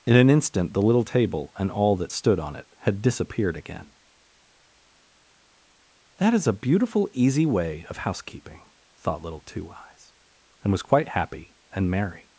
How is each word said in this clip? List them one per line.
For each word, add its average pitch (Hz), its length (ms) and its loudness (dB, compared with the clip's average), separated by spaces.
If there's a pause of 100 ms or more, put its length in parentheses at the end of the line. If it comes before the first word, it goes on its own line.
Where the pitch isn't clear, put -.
In 120 100 6
an 127 160 8
instant 101 420 0
the 98 80 2
little 117 220 4
table, 107 560 -2
and 98 120 -2
all 104 280 2
that 87 160 -8
stood 101 280 0
on 73 160 -8
it, - 120 -14 (140)
had 101 200 -2
disappeared 107 560 -2
again. - 360 -16 (2250)
"That 220 180 2
is 165 140 2
a 101 160 -4
beautiful, 202 480 0
easy 135 340 2
way 85 420 -2
of - 100 -12
housekeeping," - 640 -10 (340)
thought 78 260 -6
Little 80 160 -10
Two 82 340 -12
Eyes, - 400 -20 (520)
and 101 80 2
was 92 100 -2
quite - 320 0
happy - 400 -6 (160)
and 95 180 -2
merry. 92 500 -4